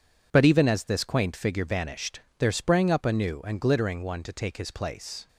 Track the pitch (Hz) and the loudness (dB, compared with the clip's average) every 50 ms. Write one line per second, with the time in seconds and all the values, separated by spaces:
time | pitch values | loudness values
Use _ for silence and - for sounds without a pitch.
0 | _ _ _ _ _ _ - 143 131 151 156 160 151 123 110 101 - - 110 90 | _ _ _ _ _ _ 4 6 8 8 8 6 6 4 2 0 -2 -2 -2 -2
1 | - - - 131 101 90 - - - 110 87 95 90 78 104 92 85 76 - - | -2 0 0 0 0 0 -4 -2 -4 -2 -2 -2 -4 -2 -2 -4 -4 -6 -8 -10
2 | - - - - _ _ _ _ 131 113 - - - - 170 180 185 180 165 147 | -10 -10 -10 -12 _ _ _ _ 0 0 0 0 0 2 2 2 4 2 0 0
3 | - 120 113 110 104 90 78 71 69 101 107 95 - 127 143 120 113 98 90 85 | 0 -2 -2 0 -2 -4 -4 -8 -8 -8 -8 -2 0 0 2 2 0 -4 -4 -6
4 | 90 92 90 85 82 - - - 113 95 - - 95 - - - 101 82 60 50 | -8 -8 -8 -8 -10 -12 -10 -8 -8 -8 -8 -8 -12 -12 -8 -8 -8 -8 -8 -10
5 | - - - - - _ _ | -14 -14 -14 -14 -16 _ _